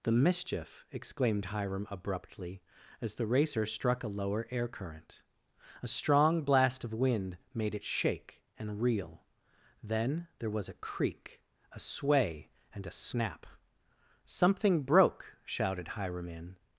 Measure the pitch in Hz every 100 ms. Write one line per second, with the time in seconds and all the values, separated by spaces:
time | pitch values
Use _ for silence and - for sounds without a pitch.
0 | - 117 151 175 - 90 80 - - 113
1 | - - 123 104 98 107 101 98 101 95
2 | 101 92 - - 87 98 _ - - -
3 | 113 - 110 127 156 117 104 - 123 123
4 | 110 101 98 107 117 127 120 - 90 78
5 | - - _ _ _ _ - - 120 -
6 | - 143 156 170 143 135 131 - 117 110
7 | 131 113 95 87 _ 113 107 104 - -
8 | 151 87 - - _ - 107 104 123 107
9 | 80 82 _ _ _ _ _ _ 101 110
10 | 117 160 170 _ 113 104 98 - - -
11 | 123 - - - _ _ _ - - -
12 | 143 143 98 78 - _ _ 104 95 -
13 | - 120 110 76 - - _ _ _ _
14 | _ _ - - 180 190 208 170 131 170
15 | 131 - - - - - 101 92 87 107
16 | 95 90 87 82 87 92 _